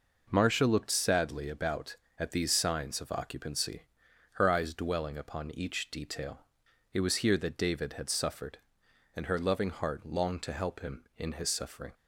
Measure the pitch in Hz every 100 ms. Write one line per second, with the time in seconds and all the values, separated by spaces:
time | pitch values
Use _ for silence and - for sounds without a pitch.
0 | _ _ _ 95 113 - 127 107 - -
1 | - 90 78 76 71 76 82 73 - -
2 | _ - 82 90 82 - 90 80 71 -
3 | - - - - 78 71 - - _ _
4 | _ _ _ - 95 87 82 80 85 85
5 | 78 73 - 82 76 - 90 - - 78
6 | 71 - 69 - _ _ _ _ _ 95
7 | 92 - 113 92 82 78 87 82 73 -
8 | 76 - 73 - 67 - _ _ _ _
9 | _ - 82 87 87 95 98 - 82 71
10 | 80 85 90 90 - 78 90 - 73 69
11 | _ - 82 78 85 - - - 67 -